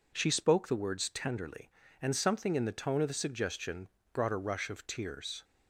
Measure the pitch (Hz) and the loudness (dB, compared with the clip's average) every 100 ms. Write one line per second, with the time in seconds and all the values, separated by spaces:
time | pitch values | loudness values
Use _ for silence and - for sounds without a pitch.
0 | _ - 156 - - 175 - 117 101 95 | _ 0 2 4 6 6 4 -2 0 -2
1 | - - 131 120 82 - - _ - - | -4 -4 -4 -4 -6 -10 -18 _ -20 -4
2 | 131 131 190 214 202 151 113 - - 139 | -2 2 2 2 0 2 0 0 0 2
3 | 151 139 147 117 98 - - 87 95 _ | 0 0 -4 -2 -2 -2 -6 -8 -10 _
4 | _ - 113 104 98 95 - 98 - - | _ 0 0 0 -2 -2 -4 -8 -8 -6
5 | 95 69 - - - _ | -6 -6 -10 -12 -14 _